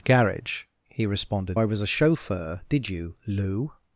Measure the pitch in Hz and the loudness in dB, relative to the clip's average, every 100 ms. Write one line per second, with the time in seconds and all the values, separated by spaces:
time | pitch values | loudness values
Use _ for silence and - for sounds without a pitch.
0 | - 127 107 - - - - _ _ - | 6 6 6 0 -6 -8 -12 _ _ -4
1 | 107 101 - 101 92 92 110 104 104 - | -2 0 0 -2 -2 0 0 0 -2 2
2 | 151 165 - 92 80 90 - 143 117 90 | 2 2 -2 -4 -4 -8 -2 -2 -2 -6
3 | 85 - - 98 98 101 147 - _ | -8 -10 -4 -2 -2 -2 -6 -10 _